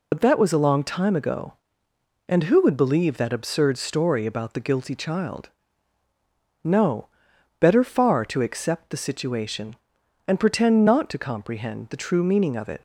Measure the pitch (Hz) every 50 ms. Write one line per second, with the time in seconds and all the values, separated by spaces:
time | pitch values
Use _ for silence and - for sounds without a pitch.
0 | _ _ - 151 - 240 294 - 220 165 160 151 147 143 139 143 139 - - -
1 | 185 196 190 151 - - - - - - - _ _ _ _ _ _ _ _ _
2 | _ _ _ _ _ - 180 175 156 165 269 381 370 262 151 127 143 127 143 165
3 | 175 160 131 - 123 113 123 113 - - - - 151 139 131 - - - - 156
4 | 165 175 131 113 107 110 107 117 113 113 _ 131 117 - 135 131 - - 135 -
5 | - 160 156 185 180 139 - - - _ _ _ _ _ _ _ _ _ _ _
6 | _ _ _ _ _ _ _ _ _ _ _ _ _ 156 180 214 220 160 113 110
7 | - _ _ _ _ _ _ _ _ _ _ _ - 165 196 240 254 - - -
8 | 254 240 175 123 113 - - 139 120 113 - - - 165 165 - _ _ - -
9 | - - 135 - - 131 123 113 107 107 - - 107 110 104 _ _ _ _ _
10 | _ _ _ _ _ - 190 - - 214 - - 233 233 226 220 214 208 233 294
11 | - - - 139 - 139 120 107 104 - 117 107 113 117 107 110 113 - - 135
12 | - - 180 175 175 180 196 208 196 151 120 113 95 85 78 -